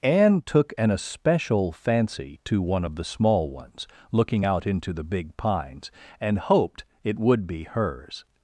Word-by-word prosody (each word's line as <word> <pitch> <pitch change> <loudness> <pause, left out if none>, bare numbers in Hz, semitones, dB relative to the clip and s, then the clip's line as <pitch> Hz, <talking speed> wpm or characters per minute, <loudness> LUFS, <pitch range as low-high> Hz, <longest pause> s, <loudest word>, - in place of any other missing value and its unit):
Anne 200 0 +6
took 150 -1 +2
an 110 -1 +3
especial 105 - 0
fancy 105 - -2
to 105 -4 +1
one 90 0 -1
of 80 -2 -6
the 85 - -6
small 105 -5 +2
ones, 65 -2 -13 0.2
looking 115 -3 +2
out 95 -1 0
into 95 -2 -2
the 80 -2 -7
big 85 -1 -6
pines, - - -3 0.3
and 105 -1 0
hoped 90 - +2 0.2
it 105 0 -2
would 115 -4 +3
be 80 -2 -8
hers. - - -5
100 Hz, 165 wpm, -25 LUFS, 85-115 Hz, 0.3 s, Anne